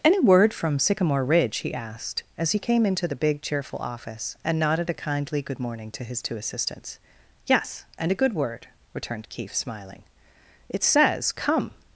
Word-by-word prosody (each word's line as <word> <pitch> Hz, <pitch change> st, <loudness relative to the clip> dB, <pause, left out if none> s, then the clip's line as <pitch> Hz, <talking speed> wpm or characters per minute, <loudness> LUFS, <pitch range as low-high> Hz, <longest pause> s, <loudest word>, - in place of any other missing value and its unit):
"Any 355 Hz, +6 st, +7 dB
word 205 Hz, -, +8 dB
from 155 Hz, -8 st, -1 dB
Sycamore 165 Hz, -6 st, +2 dB
Ridge?" 145 Hz, -4 st, +3 dB
he -, -, -4 dB
asked, 115 Hz, 0 st, -6 dB
as 165 Hz, 0 st, +1 dB
he 210 Hz, -, +1 dB
came 235 Hz, +1 st, +3 dB
into 190 Hz, -2 st, 0 dB
the 145 Hz, -, -4 dB
big, 150 Hz, +2 st, 0 dB
cheerful 145 Hz, -3 st, -3 dB
office 115 Hz, -2 st, -7 dB
and 165 Hz, 0 st, 0 dB
nodded 160 Hz, +2 st, +1 dB
a 170 Hz, -, 0 dB
kindly 145 Hz, -1 st, -3 dB
good 135 Hz, 0 st, -7 dB
morning 115 Hz, -3 st, -6 dB
to 110 Hz, +3 st, -8 dB
his 120 Hz, 0 st, -5 dB
two 115 Hz, -, -4 dB
assistants. 105 Hz, -, -4 dB, 0.5 s
"Yes, -, -, +1 dB
and 165 Hz, +2 st, 0 dB
a 190 Hz, -, +1 dB
good 265 Hz, -3 st, +2 dB
word," 130 Hz, -, -3 dB, 0.3 s
returned 110 Hz, -2 st, -7 dB
Keefe, 110 Hz, -5 st, -9 dB
smiling. 100 Hz, -6 st, -5 dB, 0.7 s
"It -, -, -4 dB
says: -, -, +5 dB
'Come. -, -, -1 dB
145 Hz, 180 wpm, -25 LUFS, 120-170 Hz, 0.7 s, word